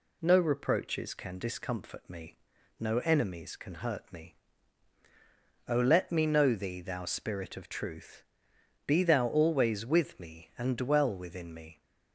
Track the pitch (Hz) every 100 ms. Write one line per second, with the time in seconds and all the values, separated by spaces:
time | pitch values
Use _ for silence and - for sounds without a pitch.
0 | _ _ 165 185 165 139 - 110 95 -
1 | 98 - 92 90 117 - - 117 - -
2 | - 87 80 _ _ _ _ _ 110 117
3 | 160 156 104 87 78 - - 82 117 104
4 | - - 82 _ _ _ _ _ _ _
5 | _ _ _ _ _ _ - 120 123 170
6 | - 170 156 151 143 107 95 92 90 92
7 | 90 - - 101 95 - - - 98 80
8 | - - _ _ _ _ _ _ - 160
9 | 175 143 120 151 160 147 117 104 117 165
10 | - - 85 82 - - 123 120 127 147
11 | 135 95 90 90 85 82 80 - _ _
12 | _